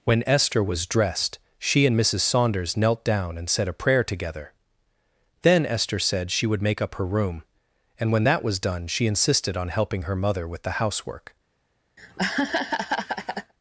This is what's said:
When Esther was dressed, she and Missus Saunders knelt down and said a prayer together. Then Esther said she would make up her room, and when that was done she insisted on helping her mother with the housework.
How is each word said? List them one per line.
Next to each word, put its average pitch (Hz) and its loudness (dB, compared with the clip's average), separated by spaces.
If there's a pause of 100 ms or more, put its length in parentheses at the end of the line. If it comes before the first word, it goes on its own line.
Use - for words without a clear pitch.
When 117 2
Esther 127 2
was 90 -2
dressed, - -2 (180)
she - 2
and 117 4
Missus 110 2
Saunders 104 0
knelt 113 2
down 92 0
and 85 -8
said 101 0
a 87 -4
prayer 131 2
together. 82 -8 (880)
Then 170 6
Esther 110 -2
said 90 -2
she - 0
would 107 0
make 104 0
up - -4
her 98 -2
room, 92 -2 (560)
and 113 2
when 110 4
that 139 2
was 101 -2
done 87 -2
she 113 0
insisted 101 0
on 90 -4
helping 101 -2
her 95 -2
mother 92 0
with 85 -10
the - -4
housework. - -6 (2250)